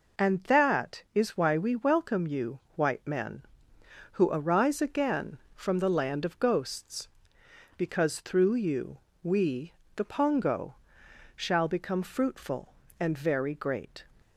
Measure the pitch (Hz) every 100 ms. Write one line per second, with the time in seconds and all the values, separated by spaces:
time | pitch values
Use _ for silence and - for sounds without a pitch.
0 | _ - 196 190 - 277 285 156 - -
1 | _ 208 220 - 160 156 214 240 277 330
2 | - 202 165 143 117 135 _ - 147 127
3 | - 143 110 110 - - - - - -
4 | - - 185 160 147 180 254 285 294 -
5 | 277 156 - 151 _ - - 185 190 165
6 | 135 143 170 - 247 185 131 - _ -
7 | - - _ _ - - - - 180 -
8 | 156 - - 185 185 240 185 135 - 139
9 | _ _ 165 202 170 123 165 - _ -
10 | 208 - 294 285 160 117 - - _ -
11 | - - - - - 170 165 175 - 185
12 | 180 - 262 - - 127 - - _ -
13 | 170 143 156 139 139 147 143 123 - -
14 | - - _